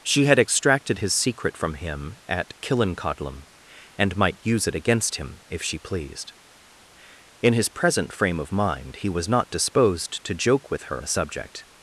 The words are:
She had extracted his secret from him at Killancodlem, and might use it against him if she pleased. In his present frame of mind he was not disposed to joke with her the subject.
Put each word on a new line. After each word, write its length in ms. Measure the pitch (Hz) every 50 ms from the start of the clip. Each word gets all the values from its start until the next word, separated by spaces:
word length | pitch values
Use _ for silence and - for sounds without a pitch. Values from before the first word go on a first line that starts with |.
| _
She 220 | - - 143 139
had 140 | 143 143 135
extracted 600 | 113 - - - - 147 135 139 - - 113
his 160 | - 110 95
secret 440 | - - - 135 113 - - - -
from 180 | - - 80 80
him 420 | 71 76 82 73 71 71 78 - - -
at 260 | - 92 90 - - - -
Killancodlem, 840 | - - 139 120 113 92 82 - - 82 73 - 73 69 67 69 73 - - - - - - - - - -
and 200 | - 101 98 90
might 220 | 98 101 90 - -
use 240 | - 110 117 107 -
it 80 | 95 -
against 420 | 82 - - 117 113 - - -
him 240 | - 71 65 80 82 - -
if 120 | 90 85
she 180 | - - - 80
pleased. 540 | - - 98 90 76 67 - - - - - - - - - - - - - - - - - - - - - - - - - -
In 120 | - 120
his 160 | 117 117 104 -
present 420 | - - - 175 - - 82 -
frame 260 | - - 107 92 85 80
of 120 | 73 -
mind 460 | 95 98 104 95 76 67 67 67 -
he 120 | - - 101
was 200 | 87 87 85 87
not 220 | 123 123 - -
disposed 720 | - 82 - - - 139 127 104 90 82 - - - - -
to 100 | - 98
joke 360 | 85 - 117 131 139 - -
with 120 | - 76
her 160 | - - 67 62
the 60 | 69
subject. 600 | - - 95 78 71 - 65 50 - - - - - - -